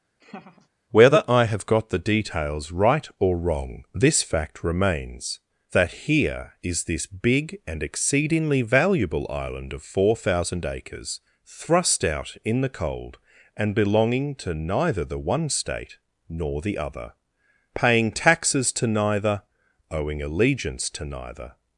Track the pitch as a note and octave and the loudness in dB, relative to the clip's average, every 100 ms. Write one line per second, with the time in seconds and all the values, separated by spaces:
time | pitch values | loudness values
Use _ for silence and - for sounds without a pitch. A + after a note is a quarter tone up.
0 | _ _ - F#3+ - _ _ _ _ A2 | _ _ -20 -20 -20 _ _ _ _ 8
1 | B2 D#3 - B2 A2+ G#2+ - A2 - F2 | 8 8 4 4 4 0 0 0 0 -4
2 | - G#2+ - E2+ D2 D2+ C#2+ E2+ G#2+ D3+ | 0 0 0 -4 -4 -6 -6 2 4 4
3 | - - F#2+ F2 E2+ D2 C2 A1 - - | -2 0 2 2 0 -2 -4 -12 -10 2
4 | C3+ - - D#2+ D2+ - F2 F2 G2 D#2 | 4 4 0 -2 -4 -6 -2 0 0 0
5 | B1+ B1 - - _ _ _ - F2+ - | -6 -12 -12 -12 _ _ _ 2 2 -2
6 | - D3+ E2+ B1 B1+ _ F2 F2 - D#2+ | 0 2 2 -2 -12 _ -6 -4 -4 -4
7 | - F#2 A#2 C3+ D#3 G3 - D#2+ D2+ - | -6 -2 2 2 -2 -12 -10 -8 -8 -4
8 | - C#3 D3+ D#3+ D#3 C3+ A2+ C3 F3+ F3+ | 0 0 0 0 2 0 2 2 4 2
9 | F2+ D#2 C2 C#2+ C2 C2 C2+ C2 - - | 0 -2 -4 -6 -6 -8 -10 -12 -4 2
10 | G2 A2+ G#2+ F2 E2+ F2+ D#2 C2 - A#1 | 4 4 0 0 0 -4 -6 -8 -10 -14
11 | A1+ - _ _ - - - E3+ F3 - | -12 -12 _ _ -20 -18 0 0 2 0
12 | F2 D2 B1+ - G#2+ A#2+ C3 - D#2 B1+ | 0 -2 -8 -8 -2 -2 -2 -4 -4 -4
13 | A#1+ - _ _ _ - G#2+ G#2 G2+ G#2+ | -10 -16 _ _ _ -4 -2 2 4 4
14 | A2+ B2+ C#3+ C#3 - D#2 D#2+ G#2+ E3+ G2+ | 2 0 -4 -6 -6 -6 -2 -2 0 -2
15 | C#2 C#2+ D2 C3 D#3 - - A#1 - - | -4 -4 -2 -2 -2 -4 -4 -8 -10 -20
16 | _ _ _ E2 D2+ C#2+ G2 - D2 C2+ | _ _ _ -6 -4 -2 -4 -4 -6 -8
17 | A#1 _ _ _ _ _ _ - B2 A#2 | -14 _ _ _ _ _ _ 0 4 4
18 | A2 - E3 E3 - C#3+ B2 - A#2+ G#2+ | 2 2 2 4 0 0 -2 -2 0 2
19 | G#2 G#2 G#2 G2+ _ _ _ _ _ D#2 | 2 2 0 -2 _ _ _ _ _ -4
20 | D2+ D2+ D2 D#2+ B2 C3+ D#2 B1+ - - | -4 -4 -4 2 2 2 -4 -6 -10 -8
21 | D2 C2+ B1 A#1 A#1+ _ _ | -10 -10 -12 -12 -16 _ _